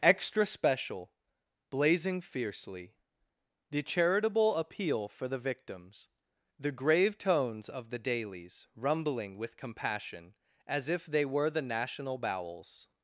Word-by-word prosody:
Extra 210 +3 +6
special" 130 - 0 0.6
blazing 170 +6 +3
fiercely; 100 - -7 0.7
the 145 0 -1
charitable 210 +7 +4
appeal 160 - -1
for 130 - -7
the 135 +1 -3
victims, 105 -7 -7 0.5
the 145 +1 -2
grave 160 - +4
tones 130 - +1
of 120 -4 -9
the 120 - -4
dailies 105 -8 -4
rumbling 135 -6 -1
with 115 +2 -7
compassion 105 -6 -6 0.3
as 145 0 -2
if 175 0 0
they 150 -2 +2
were 145 +2 +2
the 160 0 0
national 130 +2 -3
bowels. 90 -8 -6
135 Hz, 120 wpm, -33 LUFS, 110-160 Hz, 0.7 s, Extra